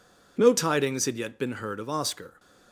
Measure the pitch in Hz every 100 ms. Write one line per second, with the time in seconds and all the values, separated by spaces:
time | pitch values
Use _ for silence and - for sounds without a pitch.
0 | _ - _ - 233 240 165 151 135 131
1 | 139 117 110 - 123 107 110 101 113 151
2 | 135 - 87 - _ - -